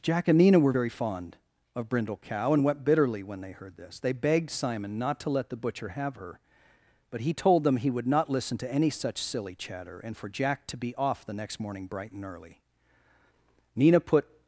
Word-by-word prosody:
Jack 170 +2 0
and 165 -2 +7
Nina 185 +1 +9
were 140 -4 +4
very 125 -2 0
fond 95 -9 -7 0.4
of 115 -2 -7
Brindle 110 -6 -3
Cow 120 +7 -2
and 145 -2 +5
wept 145 -1 0
bitterly 140 -10 +3
when 100 -1 -11
they 95 0 -12
heard 95 -1 -17
this. - - -16
They 125 -1 -1
begged 150 +5 +1
Simon 110 -6 -4
not 125 +5 -3
to 150 - -4
let 135 -2 -2
the 125 - -7
butcher 115 -1 -6
have 140 -1 -6
her, 95 -2 -15 0.7
but 120 - -8
he 165 +7 -1
told 175 -2 +4
them 135 -3 +4
he 135 +3 -1
would 120 0 -4
not 150 +2 +2
listen 130 -2 -2
to 130 +2 -7
any 155 +1 +3
such - - -5
silly 100 -7 -6
chatter 90 0 -11
and 110 0 -11
for 105 - -11
Jack 135 +6 -3
to - - -7
be 120 0 -7
off 135 0 -3
the 105 - -9
next 105 +1 -8
morning 100 -3 -9
bright 100 +2 -10
and 100 -1 -12
early. 85 -3 -15 1.1
Nina 165 +7 +7
put 150 -3 +2
125 Hz, 220 wpm, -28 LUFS, 105-145 Hz, 1.1 s, Nina